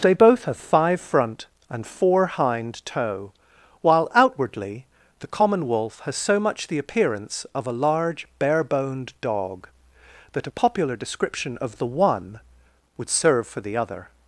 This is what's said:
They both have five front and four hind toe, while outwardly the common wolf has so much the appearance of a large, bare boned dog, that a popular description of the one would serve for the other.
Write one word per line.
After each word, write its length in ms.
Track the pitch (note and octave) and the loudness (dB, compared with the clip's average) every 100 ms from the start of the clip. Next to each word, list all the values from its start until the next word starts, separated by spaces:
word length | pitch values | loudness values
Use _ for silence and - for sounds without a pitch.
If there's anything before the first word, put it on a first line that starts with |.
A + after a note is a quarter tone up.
They 120 | F#3 | 4
both 300 | F#3 A3+ B3 | 8 8 6
have 120 | - B2+ | -2 -8
five 420 | - D#3+ E3 F3+ | 2 2 4 0
front 460 | - D3 A#2 A2+ - _ _ | 0 2 2 -4 -18 _ _
and 160 | A#2 | -10
four 400 | A2 - F#3 F#3 | -10 0 4 4
hind 580 | F#3 - C3+ A#2 A#2 A2+ | 2 0 0 0 -6 -10
toe, 480 | - D3+ A#2 F#2+ G2 _ _ _ _ _ | -8 -4 -4 -4 -10 _ _ _ _ _
while 280 | E3 E3 E3 | 4 4 4
outwardly 680 | - C4 - B2 - G2 A2 _ _ _ _ | 4 4 2 -6 -4 -8 -10 _ _ _ _
the 80 | - | -14
common 400 | - G#3 G3 C3+ | 0 2 2 0
wolf 340 | A#2 A2 - | -2 -2 -8
has 100 | - | -10
so 240 | - - G3+ | -6 0 0
much 280 | G#3 - - | 0 -4 -6
the 120 | D3+ | -6
appearance 680 | - A#3 F3 G#2 G#2 - - | -4 0 0 0 -8 -12 -8
of 140 | C#3 B2 | -8 -6
a 40 | |
large, 560 | A#2+ D3 D#3+ E3 D#3+ - _ | -2 0 0 -2 -6 -16 _
bare 240 | C#3 D#3+ | 0 0
boned 500 | D3+ C#3+ C3+ C3 B2 - | 0 -2 -2 -6 -10 -8
dog, 460 | B2+ G#2 F#2+ F#2 - _ _ _ - - - | -4 -2 -4 -8 -18 _ _ _ -20 -20 -8
that 140 | C3+ | -8
a 40 | - | -8
popular 460 | - A#3+ G#3+ D3 | 0 0 2 -4
description 600 | A#2 B2+ - G3 - C#3+ A#2+ | -4 -8 -4 -4 -4 -8 -6
of 180 | B2+ - | -8 -4
the 80 | B2 | -6
one 520 | C3+ F#3+ G#2+ F#2 A2 - _ _ _ _ - | 0 0 0 -6 -18 -20 _ _ _ _ -12
would 120 | A#2+ | -4
serve 400 | - E3 B2+ G#2+ | 2 4 2 0
for 100 | - | -8
the 160 | G2+ | -4
other. 340 | A2+ A2+ F#2 F2+ _ | -4 -4 -8 -14 _